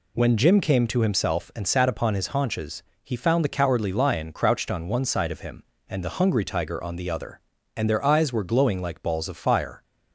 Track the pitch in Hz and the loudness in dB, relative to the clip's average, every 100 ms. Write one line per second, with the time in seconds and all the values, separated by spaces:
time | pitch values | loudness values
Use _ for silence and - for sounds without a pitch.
0 | _ - 120 113 135 202 147 127 120 123 | _ 0 2 6 6 4 4 2 2 2
1 | 110 101 92 82 - - 98 131 127 - | 2 0 0 -2 -4 -8 -2 2 0 0
2 | 117 101 - 139 135 - 76 - _ _ | 0 0 -2 -2 -2 -4 -8 -12 _ _
3 | _ 123 165 170 151 - 135 123 104 98 | _ -2 0 2 0 0 2 2 0 0
4 | 139 90 80 - 110 117 - 90 85 120 | 0 0 -4 0 0 0 -2 -4 -2 -2
5 | 131 110 82 78 82 62 _ _ _ 101 | 0 0 -2 -4 -8 -12 _ _ _ -6
6 | 87 - 190 135 92 92 80 82 87 85 | -6 0 2 2 0 -4 -4 -4 -6 -6
7 | 90 82 53 - _ _ _ - 110 107 | -4 -4 -6 -14 _ _ _ -4 0 2
8 | 127 151 151 117 87 117 135 92 87 80 | 2 2 2 -2 0 2 2 0 -4 -4
9 | 87 80 82 85 135 107 67 64 _ _ | -4 -2 -4 -4 0 0 -2 -10 _ _
10 | _ | _